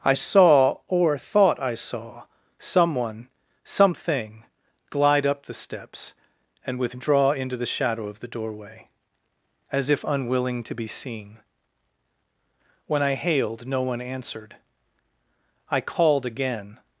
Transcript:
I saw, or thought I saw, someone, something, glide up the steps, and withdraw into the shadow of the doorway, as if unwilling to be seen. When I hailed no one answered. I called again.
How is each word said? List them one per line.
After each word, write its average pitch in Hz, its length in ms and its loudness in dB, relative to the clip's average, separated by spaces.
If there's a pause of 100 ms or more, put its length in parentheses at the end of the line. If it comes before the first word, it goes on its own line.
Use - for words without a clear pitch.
I 135 100 4
saw, 143 640 6 (100)
or 175 300 2
thought 190 420 2
I 127 160 -4
saw, 113 480 -8 (340)
someone, 123 720 0 (360)
something, 135 840 0 (440)
glide 143 380 2
up 143 180 -2
the 123 80 -10
steps, - 600 -8 (520)
and 127 140 -4
withdraw 135 520 2
into 131 240 -4
the 120 100 -4
shadow 113 420 -4
of 104 120 -12
the - 80 -12
doorway, 110 600 -10 (840)
as 139 180 -2
if 147 140 2
unwilling 127 600 -2
to - 120 -8
be 113 120 -6
seen. 110 500 -10 (1500)
When 147 160 0
I 139 100 0
hailed 120 540 -2
no 131 160 -2
one 123 180 -4
answered. 127 540 -10 (1120)
I 139 120 0
called 147 440 2
again. 113 520 -6 (240)